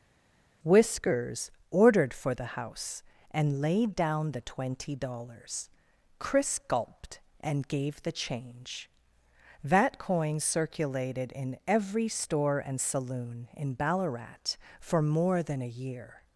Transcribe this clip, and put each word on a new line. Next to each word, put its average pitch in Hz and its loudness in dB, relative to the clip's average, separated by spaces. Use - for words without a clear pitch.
Whiskers 127 4
ordered 190 8
for 127 -2
the 123 -8
house - -8
and 147 2
laid 185 2
down 156 2
the 120 -6
twenty 131 -6
dollars. 123 -10
Chris - 2
gulped - -4
and 143 -2
gave 143 -4
the 165 -2
change. 123 -8
That 185 4
coin 156 -2
circulated 131 -2
in 127 -6
every 214 2
store 147 0
and 131 -6
saloon 123 -4
in 143 -4
Ballarat 147 -2
for 165 2
more 170 2
than 139 -4
a 120 -8
year. 123 -10